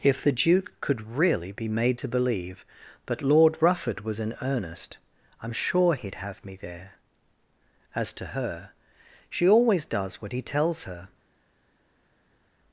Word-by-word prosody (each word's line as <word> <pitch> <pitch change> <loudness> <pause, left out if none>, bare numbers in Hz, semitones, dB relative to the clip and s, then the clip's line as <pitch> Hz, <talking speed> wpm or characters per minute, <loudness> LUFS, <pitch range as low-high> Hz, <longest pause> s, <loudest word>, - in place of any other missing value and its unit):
If 140 -1 +3
the 145 - +5
Duke 175 +8 +3
could 115 -4 -3
really 145 - +2
be 110 +3 -6
made 120 +3 +1
to - - -6
believe 115 -8 -2 0.4
that - - -4
Lord 160 +3 +5
Rufford 150 - +1
was 110 0 -4
in 110 +1 -3
earnest 120 -11 -4 0.5
I'm 115 +1 -6
sure 180 +6 +3
he'd 105 -7 -8
have 100 +2 -9
me 95 -1 -11
there. 90 +1 -12 1.0
As - - -2
to - - -9
her, - - -6 0.6
she 175 - +2
always 215 -6 +6
does 95 -1 -4
what 105 0 -9
he 125 +1 -3
tells 160 +3 -1
her." 90 0 -11
125 Hz, 145 wpm, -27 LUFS, 100-160 Hz, 1.0 s, always